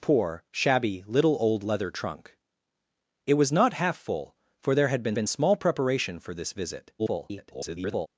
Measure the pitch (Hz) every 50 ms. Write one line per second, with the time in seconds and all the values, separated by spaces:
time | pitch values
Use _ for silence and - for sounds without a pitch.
0 | - - 151 120 98 82 82 85 _ _ - - - 147 131 127 120 107 95 92
1 | 95 104 113 139 156 160 147 117 113 110 110 104 98 104 107 98 98 90 - -
2 | - 95 76 62 - - _ _ _ _ _ _ _ _ _ _ _ _ _ _
3 | _ _ _ _ _ - 143 147 147 135 143 175 233 254 - - 185 180 160 -
4 | - - 95 78 69 - _ _ _ _ _ _ _ 139 135 143 143 131 131 123
5 | 110 117 107 120 107 104 - - 143 175 202 196 - 180 151 - 135 127 131 127
6 | - - 87 82 - - 90 82 80 - - 98 90 80 - 67 _ - _ -
7 | 110 107 104 82 - - 101 98 - - - 65 71 - 85 87 92 101 98 101
8 | 80 - _